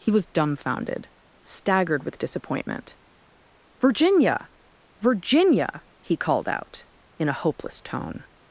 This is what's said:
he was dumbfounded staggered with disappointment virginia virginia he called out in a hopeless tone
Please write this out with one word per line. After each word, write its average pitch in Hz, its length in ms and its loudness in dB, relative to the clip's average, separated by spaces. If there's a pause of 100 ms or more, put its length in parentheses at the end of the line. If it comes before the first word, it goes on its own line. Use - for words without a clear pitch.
he - 80 0
was 208 160 2
dumbfounded - 840 -4 (340)
staggered 175 600 0
with 147 140 -8
disappointment - 800 -8 (800)
virginia 277 720 4 (480)
virginia 240 880 2 (160)
he - 180 -2
called 131 320 0
out - 360 -8 (340)
in 151 100 0
a 139 40 -2
hopeless - 500 -6
tone - 400 -10 (260)